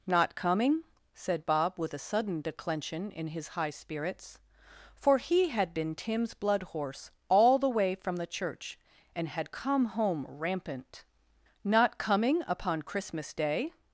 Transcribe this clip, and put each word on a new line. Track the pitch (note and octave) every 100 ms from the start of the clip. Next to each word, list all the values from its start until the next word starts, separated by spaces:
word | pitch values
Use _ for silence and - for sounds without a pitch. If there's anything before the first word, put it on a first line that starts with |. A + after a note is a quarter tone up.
| -
"Not | F3+ E3+
coming?" | - F3 F#3 B3+ D#4+ - _ _
said | - - E3+
Bob, | D#3+ D#3 E3+ -
with | D#3+
a | C#3+
sudden | - G#3 G#3+ E3
declension | D#3 - - D#3 - E3 G3+
in | - D#3+
his | D#3+ D3+
high | F3 D#3
spirits; | - - D3+ D#3+ - - - _ _ - - - -
for | C#4+ C4+
he | - F4 F4+
had | A3+ F3+
been | E3 D#3+
Tim's | D#3+ - A3 A#3
blood | - G3+ G3+
horse | F#3+ D#3 C#3 - - _ _
all | F#3+ A#3+ C4
the | C4+
way | A3+ F#3+ F#3
from | - F3
the | E3+
church, | - F3 - - - _ - _
and | - E3
had | E3 D#3
come | - C4+ C#4
home | A#3 G#3+ G#3 D#3+ C3+
rampant. | C#3 E3 F#3+ E3 C3 - - - _ _ _ _ _ G3+
"Not | A3 A#3 -
coming | - G3+ A#3 E4 -
upon | F3+ G3 D#3+
Christmas | - G3+ - D#3+ D#3
Day?" | - D3+ D#3 D#4 _ _